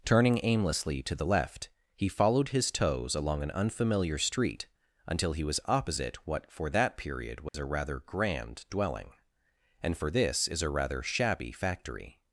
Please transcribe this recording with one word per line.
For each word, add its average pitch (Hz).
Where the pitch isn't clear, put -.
Turning 120
aimlessly 90
to -
the 76
left 85
he 98
followed 123
his 131
toes 64
along 76
an 76
unfamiliar 101
street -
until 85
he 78
was 73
opposite 85
what 76
for 78
that 117
period 60
was 73
a 71
rather 73
grand 71
dwelling, 87
and 85
for 76
this 110
is 80
a 80
rather 69
shabby 90
factory. 58